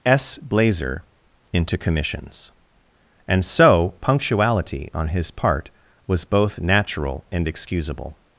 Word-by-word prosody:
S. 130 +1 +5
Blazer 100 -12 0 0.5
into 85 -1 0
commissions, 80 -3 -4 0.8
and 95 0 +2
so 90 0 +6
punctuality 110 - 0
on 80 0 -3
his 85 0 -2
part - - -2 0.4
was 90 -2 -1
both 105 +1 0
natural 85 -8 0
and 85 -1 -3
excusable. 80 0 -4
90 Hz, 105 wpm, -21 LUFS, 80-105 Hz, 0.8 s, so